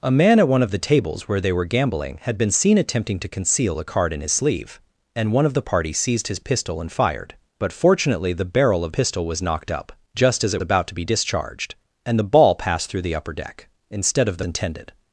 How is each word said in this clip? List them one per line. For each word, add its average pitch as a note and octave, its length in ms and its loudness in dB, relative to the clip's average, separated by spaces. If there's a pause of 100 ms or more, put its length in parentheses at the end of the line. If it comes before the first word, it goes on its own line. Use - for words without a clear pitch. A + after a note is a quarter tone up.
A C3+ 60 -2
man F3+ 300 6
at F#3+ 80 6
one C3 160 4
of G#2 80 0
the G2 80 -2
tables - 480 0
where G2+ 120 0
they F#2 140 0
were F2+ 120 0
gambling E2+ 580 -2
had A#2+ 120 -4
been G#2 140 0
seen G3+ 300 4
attempting A2 400 -2
to - 80 -8
conceal F#2+ 500 -2
a E2 60 -6
card F2 300 0
in D2 80 -6
his D2+ 100 -4
sleeve, B2 500 -4 (340)
and A2 160 0
one C3+ 140 4
of C#3+ 80 0
the B2+ 80 0
party D#2+ 320 -2
seized A#2 340 -2
his - 120 -6
pistol - 420 -4
and E2 100 -8
fired; D2 440 -2 (240)
but F#2+ 120 -2
fortunately G#2+ 640 2
the F2 100 -4
barrel F#2+ 400 2
of E2 100 -6
pistol G2 320 -2
was E2 160 -4
knocked E2 300 -4
up, - 200 -8 (220)
just B2+ 300 2
as G2+ 100 0
it F2+ 80 -4
about F2+ 260 0
to - 80 -14
be F2+ 100 -6
discharged, E2 720 -4 (300)
and A#2 140 0
the G2+ 120 -2
ball C3+ 240 8
passed - 360 -4
through F#2+ 100 -4
the F2 140 -4
upper D#2 180 -6
deck, - 380 -12 (200)
instead G#2+ 380 0
of F2+ 80 -4
the F2 80 -6
intended. F2 500 -6 (200)